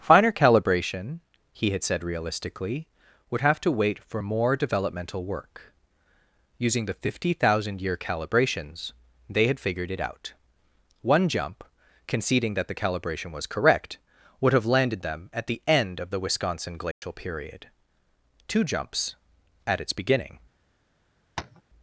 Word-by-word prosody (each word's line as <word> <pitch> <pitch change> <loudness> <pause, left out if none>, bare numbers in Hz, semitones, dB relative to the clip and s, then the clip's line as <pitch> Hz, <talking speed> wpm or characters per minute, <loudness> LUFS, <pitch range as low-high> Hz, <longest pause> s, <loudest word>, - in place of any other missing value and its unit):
Finer 200 +8 +9
calibration, 110 - +4 0.3
he 110 - 0
had 95 -1 -3
said 85 - 0
realistically, 85 - -5 0.4
would 120 0 -2
have 150 +2 +4
to - - +2
wait 105 - +1
for 110 -2 -7
more 115 +6 +1
developmental 95 - -3
work. 100 - -10 0.8
Using 120 -2 +1
the 95 - -5
fifty 175 -1 -2
thousand 105 - +2
year 90 -2 -2
calibrations, 85 - -1 0.3
they 110 +1 +4
had 135 +2 0
figured 90 -2 -3
it 95 -1 -5
out. - - -6 0.7
One 150 - +5
jump 155 - -3 0.4
(conceding 115 -1 +1
that 90 -2 -2
the - - -7
calibration 90 -3 -3
was 75 -2 -6
correct) - - +3 0.4
would 130 0 +5
have 130 -4 +5
landed 125 -4 +3
them 80 +3 -7
at 115 0 -5
the 115 -1 -2
end 120 - +4
of 90 - -8
the 100 - -3
Wisconsin 90 -2 -2
glacial - - -7
period; - - -10 0.8
two - - +3
jumps, - - -2 0.5
at - - +1
its - - -1
beginning. - - 0
105 Hz, 135 wpm, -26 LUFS, 90-125 Hz, 0.8 s, Finer